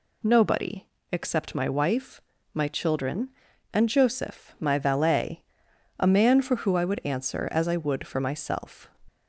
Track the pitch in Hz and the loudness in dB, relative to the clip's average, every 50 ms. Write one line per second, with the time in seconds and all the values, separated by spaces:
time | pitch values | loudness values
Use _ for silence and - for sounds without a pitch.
0 | _ _ _ _ - 214 233 233 208 - - - - - - 190 - _ _ _ | _ _ _ _ 2 4 6 6 6 4 2 0 -2 -6 -8 -10 -14 _ _ _
1 | _ _ - 170 - - - 160 - - - 147 131 135 135 143 147 165 220 262 | _ _ -6 -6 -4 -2 -4 -4 -4 -2 -4 -2 -2 -2 0 0 0 0 0 -2
2 | 254 - - - _ _ _ _ _ _ _ 160 151 - - - - 165 156 151 | -4 -8 -20 -20 _ _ _ _ _ _ _ -4 -4 -2 -4 -2 0 0 0 0
3 | 139 131 135 190 262 262 _ _ _ _ _ _ _ _ - 208 233 220 - 277 | -2 -4 -4 -4 -6 -8 _ _ _ _ _ _ _ _ 0 0 0 2 4 2
4 | 262 233 - - - - - - - - - _ 156 147 139 143 135 139 135 139 | 2 2 2 -4 -8 -8 -10 -16 -20 -20 -12 _ -2 0 0 2 0 0 0 2
5 | 156 165 151 123 - - 165 - _ _ _ _ _ _ _ _ _ _ _ - | 2 2 2 0 0 -4 -8 -12 _ _ _ _ _ _ _ _ _ _ _ 0
6 | - 190 190 196 214 240 262 269 262 - 254 214 - 208 180 175 175 180 202 - | 2 4 4 6 6 6 4 4 2 0 -4 -2 0 -2 0 0 0 -2 -4 -4
7 | - 143 135 131 131 - - - - - - 160 165 170 170 170 156 147 139 135 | -4 -4 -6 -4 -6 -6 -6 -4 -4 -2 -2 -2 0 0 -2 -2 -2 -2 -2 -2
8 | - - - 135 135 131 147 - - - - - - - - - - - _ _ | -6 -6 -4 -4 -2 -2 -4 -6 -6 -6 -6 -6 -6 -12 -20 -20 -20 -20 _ _
9 | - - _ _ _ | -20 -20 _ _ _